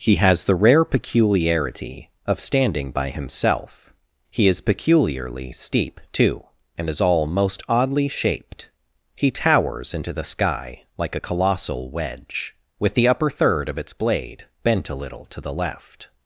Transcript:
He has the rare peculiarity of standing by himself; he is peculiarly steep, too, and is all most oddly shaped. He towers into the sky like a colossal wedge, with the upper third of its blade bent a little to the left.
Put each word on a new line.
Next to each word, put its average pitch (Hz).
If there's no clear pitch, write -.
He 107
has 92
the 98
rare 120
peculiarity 85
of 98
standing 85
by 67
himself; -
he 104
is 92
peculiarly 65
steep, -
too, 95
and 82
is 78
all 85
most 95
oddly 135
shaped. -
He 135
towers 73
into 80
the 78
sky 65
like 82
a 80
colossal 87
wedge, 69
with 101
the 120
upper 143
third 80
of 73
its -
blade 82
bent 110
a 71
little 67
to 78
the 76
left. -